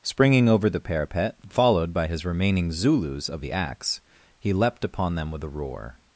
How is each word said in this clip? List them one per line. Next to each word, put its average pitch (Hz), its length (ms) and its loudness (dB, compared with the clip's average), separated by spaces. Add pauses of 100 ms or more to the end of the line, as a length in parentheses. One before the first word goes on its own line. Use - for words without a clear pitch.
Springing 131 460 4
over 107 180 4
the 90 120 0
parapet, 85 560 -2 (100)
followed 98 460 2
by 82 160 -2
his 82 160 -6
remaining 90 480 0
Zulus 82 560 -2
of 73 160 -8
the 69 100 -8
Axe, - 500 -6 (380)
he 101 140 -2
leapt 113 320 0
upon 92 300 -4
them 78 160 -4
with 76 120 -8
a 78 60 -8
roar. 64 480 -10 (180)